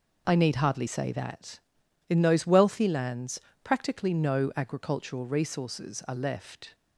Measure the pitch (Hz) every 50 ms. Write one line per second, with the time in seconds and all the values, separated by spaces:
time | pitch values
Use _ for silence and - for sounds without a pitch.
0 | _ _ _ _ _ - 175 175 165 156 135 123 151 143 135 127 123 117 - -
1 | 135 127 120 131 127 123 - _ - - - - _ _ _ _ _ _ _ _
2 | _ _ 180 170 170 165 165 160 - 175 180 185 202 202 - - 220 196 165 135
3 | 127 127 123 120 127 127 - - _ _ _ _ _ - 175 - - - - -
4 | - 190 175 165 156 143 135 135 135 139 - 151 135 - - 135 - - 147 135
5 | - - - 127 123 120 139 151 156 - - 151 131 117 - - - - 107 -
6 | - - 127 123 135 139 127 - - - - _ - - - _ _ _ _